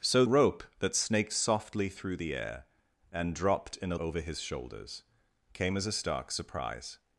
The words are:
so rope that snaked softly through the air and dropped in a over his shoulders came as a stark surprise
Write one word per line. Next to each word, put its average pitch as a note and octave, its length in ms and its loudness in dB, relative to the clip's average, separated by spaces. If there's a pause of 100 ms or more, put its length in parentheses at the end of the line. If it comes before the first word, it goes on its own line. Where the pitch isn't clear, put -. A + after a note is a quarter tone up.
so B2+ 220 6
rope B2 400 6 (160)
that F#2+ 160 0
snaked G#2+ 360 0
softly G#2+ 580 0
through F#2 260 -6
the E2 180 -4
air A1+ 320 -6 (460)
and E2+ 240 0
dropped F#2 400 2
in F#2 160 -4
a E2+ 60 0
over E2 220 -2
his D#2 200 -6
shoulders A#1+ 640 -10 (520)
came F#2+ 220 0
as G2 120 -2
a G#2 40 -2
stark C#2+ 380 -4
surprise A#1 720 -8 (180)